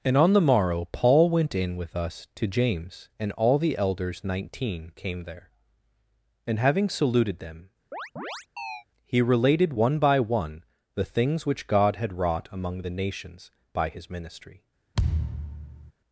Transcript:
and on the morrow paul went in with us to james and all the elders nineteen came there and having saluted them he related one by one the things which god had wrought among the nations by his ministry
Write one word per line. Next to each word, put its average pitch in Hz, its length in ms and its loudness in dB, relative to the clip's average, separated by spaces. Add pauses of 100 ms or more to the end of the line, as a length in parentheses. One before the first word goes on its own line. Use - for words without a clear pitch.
and 131 140 2
on 175 160 6
the 208 80 6
morrow 92 440 4
paul 151 440 4
went 165 240 0
in 92 240 -2
with 85 180 -8
us 85 380 -6
to - 140 -2
james 95 600 -2 (100)
and 104 140 -2
all 123 260 2
the 160 180 0
elders 95 460 -2
nineteen 92 720 -6
came 90 300 -8
there 85 260 -14 (960)
and 110 100 0
having 151 320 2
saluted 117 480 2
them 82 320 -14 (1300)
he 123 180 0
related 135 520 2
one 139 280 0
by 139 220 4
one 95 420 -2 (320)
the 101 100 -2
things 143 400 -2
which 143 220 -4
god 101 300 2
had 104 160 -6
wrought 87 360 -2
among 90 340 -6
the 90 100 -6
nations 92 580 -8 (240)
by 82 160 0
his - 180 -14
ministry 87 580 -14 (1500)